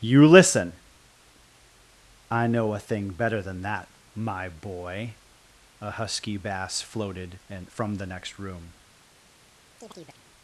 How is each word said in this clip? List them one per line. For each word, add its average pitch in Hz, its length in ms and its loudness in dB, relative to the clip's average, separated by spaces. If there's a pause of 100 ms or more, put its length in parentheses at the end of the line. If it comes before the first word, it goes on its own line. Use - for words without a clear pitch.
You 135 220 10
listen!" 156 480 8 (1600)
"I 117 160 0
know 113 260 0
a 101 60 -6
thing 101 300 -6
better 107 340 -2
than 92 180 -10
that, 98 260 -6 (280)
my 98 340 -6
boy," 90 680 -12 (640)
a 104 120 -10
husky 107 460 -8
bass 95 440 -8
floated 92 580 -10 (120)
and 92 180 -14
from 104 300 -6
the 95 100 -10
next 90 320 -14
room. 90 360 -14 (1700)